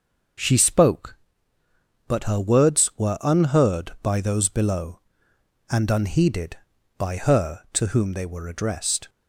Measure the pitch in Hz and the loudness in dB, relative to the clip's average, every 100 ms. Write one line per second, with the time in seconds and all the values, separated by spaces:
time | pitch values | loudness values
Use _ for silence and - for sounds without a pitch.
0 | _ _ _ - - 127 - - 151 82 | _ _ _ -8 0 2 2 4 4 2
1 | - - _ _ _ _ _ _ _ _ | -12 -20 _ _ _ _ _ _ _ _
2 | _ 113 - 104 98 120 151 151 - - | _ -4 -2 -2 2 4 4 2 -2 -2
3 | 107 101 143 165 156 156 123 85 82 - | -4 -2 0 2 4 4 2 0 -8 -6
4 | 104 101 101 104 101 113 107 92 82 - | -4 -2 -2 0 -2 0 -2 -2 -6 -14
5 | _ _ _ _ _ _ _ 113 107 107 | _ _ _ _ _ _ _ -2 0 0
6 | 101 - 170 98 82 - _ _ _ _ | 0 2 0 0 -10 -14 _ _ _ _
7 | 95 90 - 131 80 82 _ - 113 123 | -6 -2 2 2 2 -10 _ -4 0 0
8 | 101 92 92 87 85 85 110 95 - - | 0 -4 -8 -10 -12 -6 -6 -4 -6 -6
9 | - _ | -8 _